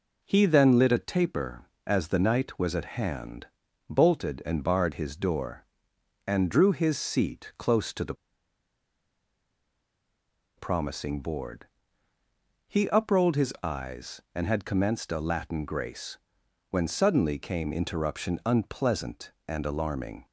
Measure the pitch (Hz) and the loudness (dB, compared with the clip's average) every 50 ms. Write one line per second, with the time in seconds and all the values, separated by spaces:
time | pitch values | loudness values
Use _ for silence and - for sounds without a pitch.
0 | _ _ _ _ _ _ - 202 208 175 151 143 139 135 123 120 131 123 123 - | _ _ _ _ _ _ 4 6 6 8 8 8 8 10 8 8 8 6 4 2
1 | - - - 180 175 - - 76 67 62 60 58 - _ _ _ _ - 101 98 | 0 -2 0 0 0 0 0 -4 -4 -4 -8 -12 -18 _ _ _ _ 0 0 0
2 | 80 - - 85 92 107 117 127 135 - - - 90 85 82 82 80 - - 123 | 2 0 0 2 2 2 2 0 -2 -4 -4 -4 -2 -2 -2 -2 -4 -4 -6 -4
3 | 113 90 73 64 57 58 58 58 - - _ _ _ _ _ _ _ - 80 - | -4 -4 -4 -6 -8 -10 -12 -14 -14 -16 _ _ _ _ _ _ _ -4 2 4
4 | 151 175 170 151 - 78 69 65 - 78 82 78 67 82 90 92 90 85 - - | 4 4 4 2 -2 -6 -6 -6 -4 -2 -2 0 0 0 2 2 0 0 -2 -4
5 | 80 69 73 80 - 92 82 73 65 60 62 - _ _ _ _ _ _ _ _ | -6 -6 -6 -4 -2 -2 -2 -2 -4 -6 -10 -14 _ _ _ _ _ _ _ _
6 | _ _ _ _ _ - 101 98 95 85 92 123 185 208 170 127 165 160 147 - | _ _ _ _ _ -2 0 0 0 2 4 4 4 4 4 0 0 -2 -2 -2
7 | - - - 135 101 71 - - - - _ - - - 120 110 95 - - - | -6 -4 0 0 0 0 -4 -10 -16 -20 _ -6 0 2 2 2 0 -4 -6 -6
8 | 80 - - _ _ _ _ _ _ _ _ _ _ _ _ _ _ _ _ _ | -6 -6 -6 _ _ _ _ _ _ _ _ _ _ _ _ _ _ _ _ _
9 | _ _ _ _ _ _ _ _ _ _ _ _ _ _ _ _ _ _ _ _ | _ _ _ _ _ _ _ _ _ _ _ _ _ _ _ _ _ _ _ _
10 | _ _ _ _ _ _ _ _ _ _ _ _ - - 92 85 76 71 67 - | _ _ _ _ _ _ _ _ _ _ _ _ -6 -4 -2 -2 -2 -4 -6 -6
11 | - 73 71 71 65 85 78 71 64 58 58 - - _ _ _ _ _ _ _ | -6 -6 -6 -6 -6 -6 -6 -6 -6 -10 -12 -16 -20 _ _ _ _ _ _ _
12 | _ _ _ _ _ _ _ _ _ _ _ _ _ _ - 208 214 - - 220 | _ _ _ _ _ _ _ _ _ _ _ _ _ _ 0 0 0 4 2 0
13 | 220 - 202 185 180 175 147 143 139 117 - - - 82 73 67 65 65 64 62 | 2 2 2 4 4 2 2 2 0 -2 -2 -8 -6 -6 -6 -6 -6 -8 -10 -12
14 | - - - - _ _ _ 87 85 92 113 104 - - 101 95 92 104 117 113 | -12 -14 -16 -18 _ _ _ -4 -2 0 0 -2 -2 -2 0 2 2 2 0 -4
15 | - - 82 78 78 82 85 80 71 _ 82 78 76 71 82 71 62 60 64 - | -6 -6 -6 -4 -2 -2 -2 -4 -4 _ -4 -4 -4 -4 -4 -4 -4 -6 -10 -12
16 | - - - _ _ _ _ _ _ _ _ _ _ _ - 90 85 80 - - | -14 -14 -16 _ _ _ _ _ _ _ _ _ _ _ -2 0 0 0 0 2
17 | 190 208 180 135 87 76 73 71 - - 95 85 80 76 69 82 85 - 85 80 | 2 4 4 4 2 2 -2 -4 -6 -6 -4 -4 -2 -2 -2 -2 -2 -2 -2 -2
18 | 78 76 - - - 90 87 - _ 113 123 117 101 _ - - 135 123 107 - | -2 -4 -4 -6 -4 -4 -4 -4 _ 2 2 2 0 _ -8 -4 -2 -2 -2 -2
19 | 78 60 - _ - - _ _ _ - 80 78 71 73 73 76 80 78 73 67 | -6 -10 -12 _ -18 -20 _ _ _ -8 -6 -4 -4 -4 -2 -2 -2 -4 -4 -6
20 | 60 55 52 - - _ | -8 -10 -12 -16 -16 _